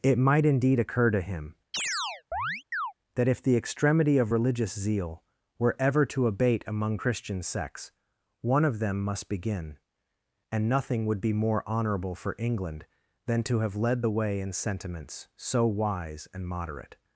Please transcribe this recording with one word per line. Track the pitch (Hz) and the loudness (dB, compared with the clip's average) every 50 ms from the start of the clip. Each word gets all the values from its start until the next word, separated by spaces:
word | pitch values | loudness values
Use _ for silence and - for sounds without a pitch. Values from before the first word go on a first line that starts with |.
| - | 6
It | 135 127 | 4 4
might | 110 131 139 143 156 151 | 6 6 6 6 6 6
indeed | 151 139 127 120 131 135 117 | 4 4 4 4 4 4 4
occur | 110 - - 123 120 117 | 2 0 2 4 4 4
to | 104 101 | 4 2
him, | 87 92 95 80 76 78 - _ _ _ - - - 880 - 1077 - 831 679 - _ _ 679 855 1077 1077 - - - _ - - - 906 - _ _ _ _ | 0 -2 -6 -6 -8 -10 -14 _ _ _ -8 -6 -4 -4 -4 -4 -6 -6 -8 -12 _ _ -6 -4 -4 -4 -6 -8 -10 _ -6 -6 -6 -6 -10 _ _ _ _
that | 120 120 127 | 0 2 2
if | 123 - | 0 0
the | - 135 123 | 2 2 2
extremity | 117 - - - - 147 147 156 165 156 147 143 135 | 2 2 -2 -4 0 2 4 4 4 4 4 4 2
of | 120 104 | 2 2
religious | 117 113 117 131 127 117 113 95 - 101 | 2 2 2 0 0 0 -2 -4 -4 -4
zeal | 98 104 107 101 90 82 85 - _ _ _ _ _ _ _ | -2 0 0 0 -2 -4 -8 -12 _ _ _ _ _ _ _
were | _ 120 120 - - | _ 0 0 2 2
ever | 131 139 131 151 143 | 0 2 4 2 2
to | - - 135 123 | 2 2 0 0
abate | 113 101 98 127 123 120 107 - | 0 2 2 2 2 2 2 -2
among | - 107 107 107 107 110 | -4 -2 -2 0 0 -2
Christian | 104 - 127 110 - - - 98 92 87 | 0 0 -2 -2 -2 -6 -6 -6 -6 -6
sects, | - - 101 80 69 _ - - - _ _ _ _ _ _ _ _ _ _ | -4 -4 -4 -6 -6 _ -14 -18 -18 _ _ _ _ _ _ _ _ _ _
one | - 117 127 147 160 | -2 0 2 4 2
of | 151 117 104 | 2 0 0
them | 110 101 98 98 101 | -2 0 0 0 -2
must | 101 101 - - | -2 -4 -6 -4
begin; | _ 107 90 90 113 107 92 80 78 73 _ _ _ _ _ _ _ _ _ _ _ _ _ _ _ | _ -6 -4 -2 -2 -2 -2 -4 -8 -12 _ _ _ _ _ _ _ _ _ _ _ _ _ _ _
and | 113 110 107 113 | -2 0 0 2
nothing | 127 139 - - 127 110 110 | 0 0 0 -2 -2 -2 0
would | 107 110 98 | 0 -2 0
be | 101 110 104 | 0 0 0
more | 107 110 110 110 104 - | 2 2 2 0 0 -2
honorable | - 110 113 113 110 104 92 90 92 87 | -2 -2 -2 0 0 -2 -2 -2 -6 -6
for | - - 101 - | -4 -6 -6 -4
England, | - 113 120 120 98 95 82 78 78 - _ _ _ _ _ _ _ _ | -2 -2 -2 -2 -2 -2 -4 -6 -10 -12 _ _ _ _ _ _ _ _
than | - 117 117 113 | -2 -2 -2 0
to | - 123 110 | 0 0 0
have | 110 104 95 | 0 -2 -2
led | 104 113 120 127 123 | 0 0 0 0 0
the | 117 113 | 0 0
way | 104 110 110 104 101 98 | 0 0 0 0 0 -2
in | 95 95 | -4 -4
sentiments | 92 - - 110 98 92 - 90 87 82 73 - - - - _ _ | -6 -4 -4 -4 -4 -4 -6 -8 -8 -8 -10 -12 -16 -18 -18 _ _
so | _ - - - 120 117 | _ -8 -2 0 2 2
wise | 117 104 101 107 104 98 90 85 78 78 76 - - - | 2 2 0 0 0 0 -2 -4 -6 -8 -10 -12 -12 -10
and | 92 92 | -8 -6
moderate. | 90 87 87 85 80 73 65 - - - _ _ _ _ | -4 -4 -4 -4 -6 -8 -10 -12 -16 -20 _ _ _ _